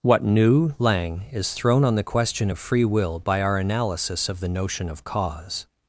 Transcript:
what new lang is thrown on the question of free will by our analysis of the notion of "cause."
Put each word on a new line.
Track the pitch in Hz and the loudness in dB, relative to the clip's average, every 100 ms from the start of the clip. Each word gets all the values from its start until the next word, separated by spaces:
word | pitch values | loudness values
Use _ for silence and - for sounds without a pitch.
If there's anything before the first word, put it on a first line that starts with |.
what | 123 113 | 6 4
new | 110 107 110 139 160 143 | 6 6 6 4 2 0
lang | 117 95 85 85 101 | 0 2 -2 -8 -8
is | 117 95 | -8 -6
thrown | - 123 127 | -2 2 4
on | 135 | 2
the | 107 | 0
question | 104 117 117 - 101 | -2 -2 -2 -2 -4
of | 87 | -4
free | - 123 113 | -2 0 2
will | 107 90 82 | 2 -2 -4
by | 98 95 | -2 0
our | 98 98 | 0 0
analysis | 95 110 113 85 - 87 - | 0 0 -2 -4 -6 -6 -6
of | 90 | -4
the | 90 | -4
notion | 92 95 - 90 | -2 -4 -6 -8
of | 78 | -8
"cause." | - 104 90 78 92 - - _ | -6 -4 -4 -6 -10 -12 -12 _